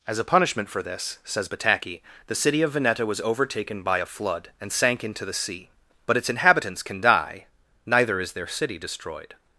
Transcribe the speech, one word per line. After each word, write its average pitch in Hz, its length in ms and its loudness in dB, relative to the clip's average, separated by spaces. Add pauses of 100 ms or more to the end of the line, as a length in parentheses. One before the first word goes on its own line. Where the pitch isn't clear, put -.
As 110 120 -2
a 113 40 0
punishment 139 440 2
for 98 140 -6
this, 90 420 -8
says 101 240 -4
Bataki, 95 560 0 (260)
the 110 80 -4
city 151 260 4
of 151 120 2
Vineta 120 320 2
was 104 140 -2
overtaken 113 640 -2
by 92 160 2
a 90 80 -2
flood, 90 440 -4 (100)
and 101 120 -8
sank 123 320 2
into 107 220 -8
the 95 80 -6
sea. 92 360 -8 (360)
But 117 120 2
its 120 120 -2
inhabitants 131 520 4
can 95 180 -10
die, 98 460 2 (400)
neither 113 340 2
is 90 120 -6
their 87 160 -8
city 123 300 -6
destroyed. 78 560 -12 (240)